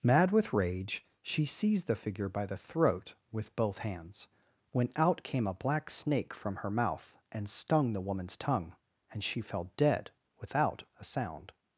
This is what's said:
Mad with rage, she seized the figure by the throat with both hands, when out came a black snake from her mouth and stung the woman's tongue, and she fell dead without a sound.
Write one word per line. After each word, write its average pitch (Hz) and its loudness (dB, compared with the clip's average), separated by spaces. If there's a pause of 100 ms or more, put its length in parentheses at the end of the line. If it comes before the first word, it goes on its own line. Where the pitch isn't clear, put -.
Mad 151 6
with 214 4
rage, 92 0 (160)
she - 0
seized 214 0
the 110 2
figure 101 -4
by 101 -2
the 95 -6
throat 110 -2 (180)
with 110 -8
both 107 -2
hands, 92 -8 (440)
when 123 2
out 165 4
came 123 -2
a 95 0
black 143 -2
snake - -2
from 101 -6
her 101 -4
mouth 104 -2 (160)
and 104 -4
stung 143 2
the 98 -2
woman's 95 -4
tongue, 90 -2 (360)
and 101 -6
she - -4
fell 92 -6
dead 143 2 (280)
without 127 0 (140)
a - -14
sound. 90 -4 (260)